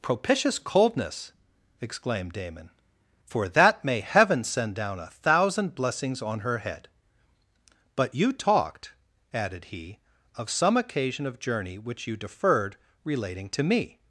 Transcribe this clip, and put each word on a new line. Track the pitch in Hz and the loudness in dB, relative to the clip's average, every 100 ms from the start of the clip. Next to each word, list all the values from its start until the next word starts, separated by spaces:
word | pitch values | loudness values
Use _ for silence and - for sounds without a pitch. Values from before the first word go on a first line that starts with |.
"Propitious | - 120 - 277 285 - | -2 -2 2 2 2 -2
coldness!" | - 185 220 - 85 - - _ _ _ _ _ | 2 4 4 2 -6 -8 -14 _ _ _ _ _
exclaimed | 120 - 127 110 90 | -10 -8 -4 -4 -4
Damon, | 101 87 80 82 _ _ _ _ _ | -8 -10 -12 -18 _ _ _ _ _
"for | _ 120 95 | _ -4 2
that | 151 196 - | 6 6 6
may | 143 117 | -2 -4
heaven | - 196 208 151 | 4 6 6 4
send | 113 - 110 | 0 -2 -4
down | 101 104 92 | -4 -6 -6
a | 82 | -10
thousand | - 156 165 196 190 190 | -4 2 4 4 0 -4
blessings | - 127 - 135 127 | -2 -4 -2 -6 -6
on | 107 110 | -6 -4
her | 110 117 | -4 -4
head!" | 101 78 - _ _ _ _ _ _ _ _ _ _ | -6 -10 -14 _ _ _ _ _ _ _ _ _ _
"But | - 127 | -2 -2
you | 123 233 | 2 0
talked," | 262 - 208 76 - - _ _ _ _ | 2 2 2 2 -8 -20 _ _ _ _
added | 120 98 90 | -4 -4 -6
he, | - 90 82 104 _ _ _ | -12 -12 -12 -18 _ _ _
"of | - 113 | -12 -6
some | - 180 240 | 2 4 2
occasion | 240 151 131 123 | 0 -2 -2 -2
of | 139 120 | -6 -4
journey | - 113 92 92 | -4 -2 -4 -10
which | 113 117 - | -10 -8 -6
you | 110 | -8
deferred | 104 - 196 131 101 - _ _ | -10 0 2 4 0 -8 _ _
relating | 156 139 98 92 98 | -4 -4 -4 -6 -6
to | - | -2
me." | 151 233 - _ _ | 0 0 -2 _ _